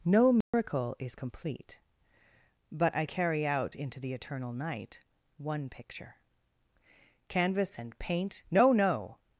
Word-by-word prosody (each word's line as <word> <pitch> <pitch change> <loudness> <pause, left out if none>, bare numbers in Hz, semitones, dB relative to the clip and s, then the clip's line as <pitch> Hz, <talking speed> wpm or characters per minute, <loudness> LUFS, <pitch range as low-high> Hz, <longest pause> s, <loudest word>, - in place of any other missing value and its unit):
No 220 +9 +7
miracle 210 - +1
is 125 -2 -7
complete; 125 -1 -8 0.9
but 165 +1 +2
I 155 - +2
carry 155 -1 0
out 140 -2 0
into 135 -2 -8
the 130 0 -6
eternal 130 0 -7
night 145 +6 -7 0.4
one 150 -2 -5
picture. - - -14 1.1
Canvas 190 0 +1
and 115 -1 -11
paint? 180 +3 -3
No, 255 +8 +8
no! 195 -5 +2
155 Hz, 120 wpm, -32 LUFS, 130-190 Hz, 1.1 s, No